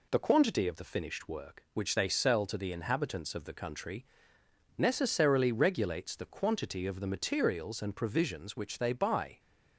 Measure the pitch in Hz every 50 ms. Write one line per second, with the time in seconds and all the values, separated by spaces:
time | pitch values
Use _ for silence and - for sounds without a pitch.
0 | _ _ - 120 - - - 311 294 233 - 117 95 87 87 - - - - 101
1 | 82 73 - - - - 82 76 69 76 - - _ _ _ 107 101 - - 110
2 | 98 95 - - - 135 123 107 104 98 - 95 98 92 87 85 82 104 123 147
3 | 156 - - 90 78 - - 87 - - 82 - - 80 76 - - 85 95 120
4 | - _ _ _ - _ _ _ _ _ _ _ _ _ _ - 160 233 262 -
5 | 180 156 - - 156 147 135 131 127 123 117 110 143 190 185 - 104 87 82 85
6 | - - - - - _ - - - 214 220 - - 101 - 92 90 95 92 92
7 | 98 95 95 - - - 285 302 269 131 95 85 80 92 117 - 107 107 - -
8 | 120 107 107 156 175 127 90 73 80 104 - - 104 - - - 123 120 123 123
9 | 196 202 202 101 80 67 - _ _ _ _ _ _ _ _